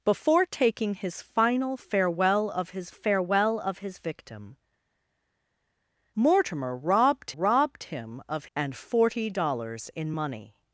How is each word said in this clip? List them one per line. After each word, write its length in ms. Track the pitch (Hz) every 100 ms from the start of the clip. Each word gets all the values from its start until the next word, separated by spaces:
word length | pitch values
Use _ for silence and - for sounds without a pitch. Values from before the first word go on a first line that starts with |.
Before 440 | - 202 - 320 370
taking 480 | - 240 - 208
his 260 | 196 180 -
final 560 | - - 226 247 262 262
farewell 720 | - 202 180 170 185 208 214
of 220 | - 180
his 180 | 185 175
farewell 680 | - 214 196 180 196 214 220
of 200 | 185 190
his 180 | 196 185
victim, 600 | 170 - - 107 101 127 _ _ _ _ _ _ _ _ _ _ _ _ _ _ _
Mortimer 640 | 214 269 381 - 156 127 127
robbed 560 | 151 202 262 285 -
robbed 540 | 151 190 247 294 -
him 380 | - 127 113 120 -
of 200 | 156 - -
and 180 | 143
forty 540 | 131 - 233 226 233 220
dollars 600 | 196 160 123 113 113 -
in 160 | - 156
money. 520 | 156 151 110 107 _ _